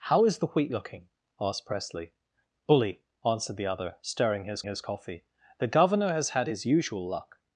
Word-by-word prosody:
"How 220 - +6
is 215 -6 +3
the 165 - +1
wheat 150 -4 0
looking?" 95 -5 -7 0.3
asked - - -2
Presley. 85 -1 -6 0.5
"Bully," 120 -10 +4 0.2
answered 115 -1 0
the 100 -2 -3
other, 95 -2 -4
stirring 105 -5 0
his 105 -1 -6
his 100 -1 -6
coffee. 95 -4 -9 0.3
"The 125 - +1
Governor 185 - +5
has 155 -3 +1
had 125 -2 +1
his 105 0 -4
usual 115 - +2
luck. 95 - -7
110 Hz, 175 wpm, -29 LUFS, 95-150 Hz, 0.5 s, How